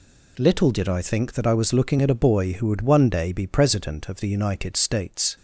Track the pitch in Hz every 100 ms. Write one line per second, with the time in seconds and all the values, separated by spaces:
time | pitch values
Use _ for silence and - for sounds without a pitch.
0 | _ _ _ - 143 185 151 104 92 90
1 | - 110 123 - 117 113 110 123 131 139
2 | 139 120 135 104 92 92 110 104 120 147
3 | 127 92 85 92 98 - 143 98 - 76
4 | - 92 104 101 104 95 92 - - 113
5 | 87 - - -